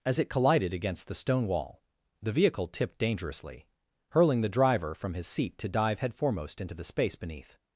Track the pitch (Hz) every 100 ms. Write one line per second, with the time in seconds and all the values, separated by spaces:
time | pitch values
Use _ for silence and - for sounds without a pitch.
0 | 131 131 - 131 127 160 92 90 98 87
1 | - - - 131 107 87 65 - _ _
2 | _ _ 107 117 202 - 87 - 123 _
3 | 113 104 85 - 76 62 _ _ _ _
4 | _ 160 170 123 107 110 131 113 78 80
5 | 98 87 85 - 117 - 101 110 110 104
6 | 127 - 147 98 76 - 90 82 82 -
7 | 117 - 85 76 - _ _